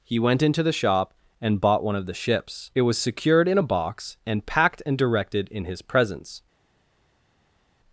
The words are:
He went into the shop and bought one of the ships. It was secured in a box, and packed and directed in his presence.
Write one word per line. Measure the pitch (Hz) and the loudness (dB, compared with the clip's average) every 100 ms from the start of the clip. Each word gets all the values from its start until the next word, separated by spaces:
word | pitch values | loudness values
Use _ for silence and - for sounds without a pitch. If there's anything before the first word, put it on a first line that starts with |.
He | _ 117 | _ 0
went | 120 131 | 2 2
into | 151 151 | 2 0
the | 160 | -2
shop | 151 110 95 95 _ _ _ | 0 0 0 -2 _ _ _
and | 113 101 | -2 2
bought | 104 104 | 2 2
one | 107 | 0
of | 101 | -4
the | 92 | -6
ships. | - - 110 - - - | -6 -2 -2 -4 -18 -6
It | 131 | 0
was | 123 113 | 0 0
secured | - - 156 160 175 | -4 -2 2 4 4
in | 196 | 2
a | |
box, | 143 92 82 - - - | 2 -2 -2 -8 -16 -12
and | - 107 | -4 -4
packed | - 151 170 - | 0 2 2 0
and | 151 135 | -4 0
directed | 131 110 95 104 95 | 2 2 0 -4 -4
in | 107 | -8
his | 90 90 | -8 -10
presence. | - 127 113 87 - - _ _ _ _ _ _ _ _ _ _ _ _ _ _ _ | -2 0 0 -4 -12 -20 _ _ _ _ _ _ _ _ _ _ _ _ _ _ _